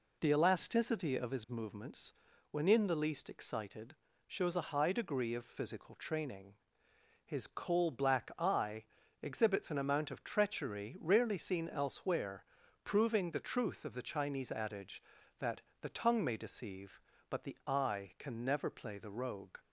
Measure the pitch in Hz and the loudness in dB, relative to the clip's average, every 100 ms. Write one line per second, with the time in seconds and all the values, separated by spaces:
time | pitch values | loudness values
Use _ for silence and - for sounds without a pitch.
0 | _ _ 151 147 175 185 - 233 220 214 | _ _ 2 6 6 4 2 2 2 0
1 | 156 127 123 127 110 117 113 104 120 - | 0 0 0 -4 -4 -4 -4 -6 -10 -10
2 | - _ _ _ _ 147 170 226 202 156 | -12 _ _ _ _ 0 6 6 6 2
3 | 156 147 - - - 117 104 110 117 - | 2 -2 -8 -10 -4 -4 -4 -10 -12 -16
4 | _ _ _ - 180 170 - 143 156 185 | _ _ _ -2 0 0 0 2 2 2
5 | 202 135 117 120 - - 113 110 - 110 | 0 -2 0 -2 -6 -6 -6 -6 -12 -12
6 | - 156 147 98 98 101 _ _ _ _ | -4 -4 -4 -8 -12 -20 _ _ _ _
7 | _ _ _ 147 - - - 175 170 127 | _ _ _ -4 -4 -8 2 2 2 2
8 | 135 131 - - 175 160 107 110 - _ | 4 4 0 -2 2 2 0 -4 -12 _
9 | _ _ 143 135 220 190 - 143 139 147 | _ _ -8 2 4 4 0 0 2 2
10 | 151 127 - - 208 - 127 101 104 160 | 0 -8 -2 2 2 0 -4 -4 -6 -6
11 | 156 214 233 202 - 170 165 160 139 - | 4 6 6 -2 -2 -2 -2 0 -2 -2
12 | 185 165 101 98 _ _ - _ - 202 | 0 0 0 -6 _ _ -20 _ 0 4
13 | 226 214 175 143 - 254 220 - 135 110 | 4 2 0 -4 -2 0 0 -2 -8 -6
14 | - 160 143 139 127 135 107 101 92 - | -4 -2 0 -2 -4 -2 -2 -4 -10 -14
15 | - - - _ 127 113 _ _ 147 - | -18 -20 -20 _ -4 -4 _ _ -10 0
16 | 233 240 147 110 110 - 110 95 98 - | 2 2 0 -2 -6 -6 -8 -8 -12 -16
17 | _ _ _ 135 143 - - 139 131 101 | _ _ _ -6 -6 -10 -2 0 0 -2
18 | 98 _ 147 113 123 143 147 - 120 101 | -6 _ -8 -4 -2 0 -2 -6 -10 -8
19 | 107 104 127 101 98 - _ | -8 -6 -4 -6 -10 -18 _